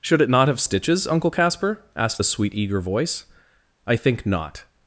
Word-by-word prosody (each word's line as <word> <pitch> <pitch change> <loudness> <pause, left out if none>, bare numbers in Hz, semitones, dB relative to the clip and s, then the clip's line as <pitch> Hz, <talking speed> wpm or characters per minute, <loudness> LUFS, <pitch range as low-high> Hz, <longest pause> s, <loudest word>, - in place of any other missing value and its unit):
"Should 160 -2 +3
it - - +4
not 130 +2 +5
have 140 -5 +1
stitches, 165 - +1
Uncle 165 +1 +1
Caspar?" 195 +5 0
asked 115 -1 -1
the - - -1
sweet, 105 -2 0
eager 100 -2 -2
voice. 95 +1 -3 0.6
"I 120 - +3
think 115 0 0
not. 90 -7 -4
125 Hz, 185 wpm, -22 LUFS, 100-165 Hz, 0.6 s, not